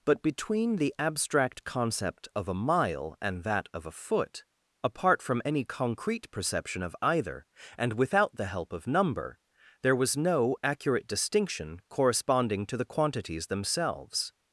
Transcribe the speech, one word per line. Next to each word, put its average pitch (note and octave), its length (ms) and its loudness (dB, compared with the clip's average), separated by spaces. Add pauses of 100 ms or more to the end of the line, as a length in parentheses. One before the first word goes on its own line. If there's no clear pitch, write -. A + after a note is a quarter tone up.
But D3 200 4
between A3 540 0
the D3 200 2
abstract D3 640 0
concept A2+ 720 -2
of G2 120 -4
a F#2+ 60 -2
mile F2+ 680 0
and F#2 220 -4
that G#2 300 0
of E2 120 -8
a D#2+ 60 -8
foot, - 540 -4 (380)
apart - 380 2
from A#2+ 220 -2
any D3 220 0
concrete C3+ 680 -4
perception F#2 520 -4
of E2+ 200 -6
either, A2+ 440 -2 (300)
and A#2 180 -2
without C3 420 4
the G#2 80 -4
help F2+ 260 -4
of F2 160 -6
number, B2 520 0 (420)
there C3 140 6
was B2+ 220 2
no C#3+ 460 2
accurate C#3 440 0
distinction G#2 840 -2
corresponding A#2+ 760 2
to B2+ 100 -6
the A#2+ 80 -2
quantities A2+ 600 -2
themselves. B2 840 -4 (200)